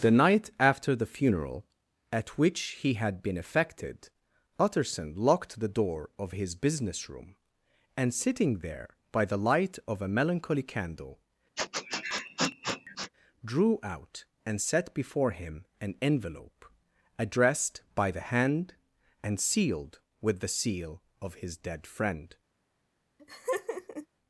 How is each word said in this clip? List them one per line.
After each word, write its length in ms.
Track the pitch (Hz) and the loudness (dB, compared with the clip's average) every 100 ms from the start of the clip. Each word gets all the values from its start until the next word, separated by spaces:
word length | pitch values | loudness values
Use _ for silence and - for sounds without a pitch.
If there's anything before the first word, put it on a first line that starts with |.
The 80 | 117 | 8
night 400 | 117 160 214 - - | 8 8 6 2 4
after 360 | 135 135 - | 4 4 0
the 100 | 123 | 0
funeral, 600 | 110 - 135 90 67 65 - _ _ _ _ | -2 2 4 4 0 -6 -10 _ _ _ _
at 240 | 113 - | -4 -4
which 440 | - 165 180 - - | 2 2 2 -8 -2
he 140 | 143 | -2
had 260 | 110 110 92 | 0 -2 -2
been 160 | 104 90 | -4 -4
affected, 720 | - 156 165 - - - - _ _ _ _ - | 0 0 0 -4 -10 -10 -20 _ _ _ _ 0
Utterson 560 | 202 180 131 - 78 | 2 2 0 -4 -6
locked 440 | 82 120 180 - - | 2 4 4 0 -4
the 80 | 107 | -2
door 420 | 107 98 80 76 - | 0 0 -2 -8 -10
of 140 | 98 | -8
his 240 | 95 95 | -4 -6
business 520 | 87 143 156 107 - - | 0 0 0 -4 -4 -12
room, 280 | 65 - - _ _ _ _ _ | -14 -16 -20 _ _ _ _ _
and 160 | - 127 | -2 0
sitting 480 | - 247 254 175 98 | 2 0 2 2 2
there 360 | 82 69 58 _ _ | -4 -8 -12 _ _
by 140 | 113 | 0
the 120 | 101 101 | 2 2
light 400 | 107 151 185 - - | 4 2 0 -6 -8
of 140 | 101 | -4
a 60 | 95 | 0
melancholy 560 | 107 156 175 - 147 | 2 2 0 0 -2
candle, 560 | 131 117 87 80 67 - _ _ _ - - - - - - - - - - - - - - - - _ _ _ | 0 -4 -6 -8 -12 -16 _ _ _ -8 -6 -6 -6 -8 -4 -6 -8 -2 -2 0 -6 -6 -10 -12 -14 _ _ _
drew 360 | 113 127 220 220 | -4 2 4 2
out 440 | 101 82 - - - _ 113 | -2 -10 -12 -18 -20 _ -4
and 160 | 104 | -2
set 320 | - 160 180 | 2 0 0
before 380 | - 131 143 131 | -6 -4 0 0
him 340 | 87 85 78 - _ | 0 -10 -12 -16 _
an 140 | 104 - | -8 -2
envelope 640 | 135 147 90 73 - _ - _ _ _ _ - | 0 2 -2 -10 -16 _ -20 _ _ _ _ -4
addressed 640 | 107 123 123 139 - - _ - | -2 6 4 4 -4 -8 _ 0
by 160 | 98 | 0
the 180 | 85 - | -2 0
hand 440 | 120 131 151 180 _ _ _ _ _ | 2 4 2 -2 _ _ _ _ _
and 160 | 104 104 | -4 -2
sealed 580 | - - 170 82 71 - _ _ | 0 2 2 0 -6 -18 _ _
with 200 | 107 92 | -2 0
the 120 | 95 | -4
seal 480 | - 120 92 82 78 _ _ | -2 -2 -2 -6 -12 _ _
of 160 | 101 - | -12 -8
his 200 | 90 82 | -10 -8
dead 320 | - 82 - | -10 -10 -12
friend. 480 | - 107 82 82 - _ _ _ _ _ _ _ _ 302 - - 508 - 370 - - 302 _ | -2 -2 -2 -10 -20 _ _ _ _ _ _ _ _ -20 -12 -4 -4 -4 -10 -10 -14 -14 _